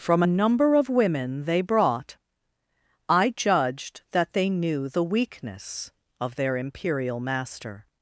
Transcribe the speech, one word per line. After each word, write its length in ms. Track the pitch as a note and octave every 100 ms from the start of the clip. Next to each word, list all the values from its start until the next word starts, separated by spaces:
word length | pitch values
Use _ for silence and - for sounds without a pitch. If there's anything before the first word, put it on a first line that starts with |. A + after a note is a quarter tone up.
From 220 | - E3+
a 60 | F3
number 500 | F3+ A3 A#3+ D4 D4
of 140 | C4+
women 560 | B3 G#3 D3 B2+ C3+ D3
they 140 | E3+
brought, 580 | F#3 A3 E3 A#2+ - - _ _ _ _ _ _ _ _ -
I 240 | F3 A3+
judged 680 | - G#3 F3+ C3 C3+ - - _
that 200 | F3+ E3+
they 160 | G3+ F#3+
knew 400 | F#3 E3+ D3 C3+
the 140 | F3
weakness 880 | E3+ G#3+ B3 - A2+ G2 - - - _ _ _
of 160 | B2+ B2
their 200 | C3+ B2+
imperial 640 | C3 - F#3 C#3+ B2+ A#2+
master. 680 | B2+ C3 B2+ - A2+ G2+ - _